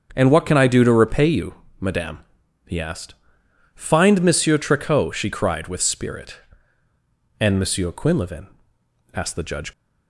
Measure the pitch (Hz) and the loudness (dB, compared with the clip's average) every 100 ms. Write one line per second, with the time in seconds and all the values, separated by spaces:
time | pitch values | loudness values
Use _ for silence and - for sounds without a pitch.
0 | _ - 131 147 - 147 131 123 120 117 | _ 2 4 4 4 2 4 6 6 6
1 | 110 - 151 156 82 - - _ 95 87 | 4 2 2 0 -4 -14 -20 _ -6 -4
2 | 80 76 _ _ _ _ _ 85 80 78 | -8 -14 _ _ _ _ _ -8 -8 -12
3 | - - _ _ _ _ _ - - 160 | -16 -20 _ _ _ _ _ -18 0 4
4 | 196 202 180 156 - 151 - 143 - 147 | 4 4 2 2 2 0 0 -2 0 -2
5 | 82 - 104 - 98 80 85 90 - - | -2 -6 -8 -4 -4 -4 -8 -6 -4 -4
6 | - - - - _ _ _ _ _ _ | -10 -12 -16 -20 _ _ _ _ _ _
7 | _ _ _ _ 107 95 95 - 87 - | _ _ _ _ 0 0 -2 -4 -6 -2
8 | 147 170 87 87 101 _ _ _ _ _ | -2 0 -4 -10 -18 _ _ _ _ _
9 | _ - 82 - 80 73 80 _ _ _ | _ -10 -8 -8 -8 -10 -12 _ _ _